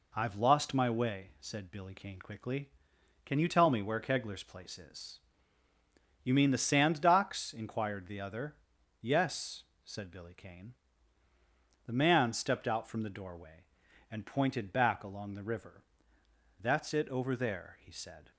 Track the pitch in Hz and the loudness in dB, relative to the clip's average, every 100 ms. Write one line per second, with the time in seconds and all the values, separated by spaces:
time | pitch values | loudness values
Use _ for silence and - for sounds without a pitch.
0 | _ 107 113 95 120 147 - 135 123 113 | _ -4 -4 2 6 6 6 2 2 2
1 | 120 98 95 - - 110 90 104 95 95 | 0 -2 -12 -16 -10 -10 -10 -12 -12 -12
2 | 101 92 - 104 123 135 143 _ _ _ | -12 -12 -12 -10 -4 -4 -6 _ _ _
3 | _ _ - 143 170 175 170 117 101 110 | _ _ -2 2 4 6 6 6 0 -2
4 | - 131 113 95 - 98 90 - 80 - | 0 0 0 -8 -10 -16 -14 -16 -16 -16
5 | - - _ _ _ _ _ _ _ _ | -16 -18 _ _ _ _ _ _ _ _
6 | _ _ 127 135 143 127 - 143 151 151 | _ _ 2 4 6 4 4 4 4 4
7 | 170 185 202 - - 127 107 - 107 101 | 6 6 4 -6 -10 -8 -6 -2 -2 -4
8 | 90 101 98 107 147 - _ _ _ _ | -8 -8 -6 -6 -8 -12 _ _ _ _
9 | 113 151 175 - - - _ _ - - | 2 2 2 -4 -10 -14 _ _ -14 -12
10 | 95 90 87 90 98 87 107 123 _ _ | -12 -14 -16 -16 -18 -16 -18 -18 _ _
11 | _ _ _ _ _ _ _ _ - 120 | _ _ _ _ _ _ _ _ -4 2
12 | 160 170 117 110 - 123 123 113 - 113 | 6 6 4 0 -2 -2 0 -2 -2 -6
13 | 107 95 92 85 80 80 _ _ _ - | -6 -8 -10 -12 -16 -20 _ _ _ -20
14 | _ 107 - - 135 127 101 127 120 101 | _ -12 -6 0 0 0 -4 2 2 2
15 | 104 101 101 101 101 113 87 - _ _ | -8 -10 -10 -8 -4 -6 -6 -20 _ _
16 | _ _ _ _ _ _ 107 151 - 151 | _ _ _ _ _ _ 0 0 2 -2
17 | 156 131 127 123 120 92 80 - - - | 0 -2 -2 0 -2 -2 -8 -20 -18 -14
18 | 90 80 73 | -14 -16 -20